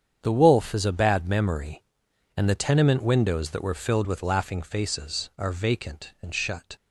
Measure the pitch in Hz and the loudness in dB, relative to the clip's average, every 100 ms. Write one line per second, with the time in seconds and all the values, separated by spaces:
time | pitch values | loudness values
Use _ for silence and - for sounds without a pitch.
0 | _ _ 117 113 165 123 - 107 101 87 | _ _ -4 6 6 6 2 -2 -2 2
1 | 110 98 85 104 104 78 73 - _ _ | 2 2 0 0 0 -2 -6 -14 _ _
2 | _ _ _ - 101 98 - 147 147 131 | _ _ _ -2 0 0 2 4 4 4
3 | 113 127 101 82 78 - 95 90 - 110 | 2 2 2 0 -4 -6 -6 -6 -2 0
4 | 101 90 90 95 - 92 - 107 104 - | 0 -4 0 -2 -2 -8 -6 -6 -4 -6
5 | 76 - - - 98 87 113 120 - 73 | -8 -10 -10 -6 -6 -2 -2 -2 -6 -14
6 | - _ 90 - - 87 _ - _ | -18 _ -10 -6 -6 -8 _ -20 _